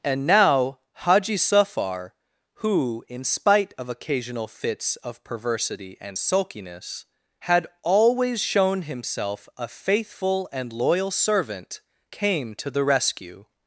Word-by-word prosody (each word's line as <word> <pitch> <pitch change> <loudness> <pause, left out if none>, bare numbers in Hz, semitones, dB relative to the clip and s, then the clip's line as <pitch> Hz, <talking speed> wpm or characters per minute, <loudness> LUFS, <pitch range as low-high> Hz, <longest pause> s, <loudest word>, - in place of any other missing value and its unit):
And 135 -1 -1
now 140 -9 +5
Haji 195 +3 +3
Safar, 170 - +1 0.4
who, 130 - -1
in 125 +1 -10
spite 200 +7 +3
of 125 -1 -9
occasional 125 -2 -4
fits - - -3
of 120 0 -11
perversity 115 -5 -4
and 100 -1 -7
sulkiness, 105 - -3 0.4
had 175 -1 +3 0.2
always 235 +5 +3
shown 190 -2 +2
himself 120 -8 -6
a 120 -1 -6
faithful 190 - -2
and 130 -4 -6
loyal 180 +11 +1
servant, 180 - 0 0.3
came 160 - -2
to 140 - -6
the 140 +1 0
rescue. 100 -8 0
140 Hz, 120 wpm, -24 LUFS, 115-195 Hz, 0.4 s, now